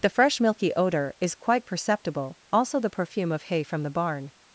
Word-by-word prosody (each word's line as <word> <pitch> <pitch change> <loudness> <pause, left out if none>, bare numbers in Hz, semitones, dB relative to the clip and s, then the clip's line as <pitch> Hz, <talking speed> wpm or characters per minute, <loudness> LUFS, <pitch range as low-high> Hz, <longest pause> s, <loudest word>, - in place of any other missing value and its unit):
The 205 - +5
fresh 250 +5 +4
milky 215 -6 +3
odor 165 -6 +1
is 180 -2 0
quite 235 +1 +1
perceptible, 170 -7 -2 0.2
also 255 +6 +3
the 220 - 0
perfume 185 -3 -2
of 155 -1 -3
hay 165 -5 -1
from 155 +1 -4
the 145 - -4
barn. 145 -3 -3
180 Hz, 200 wpm, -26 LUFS, 155-215 Hz, 0.2 s, The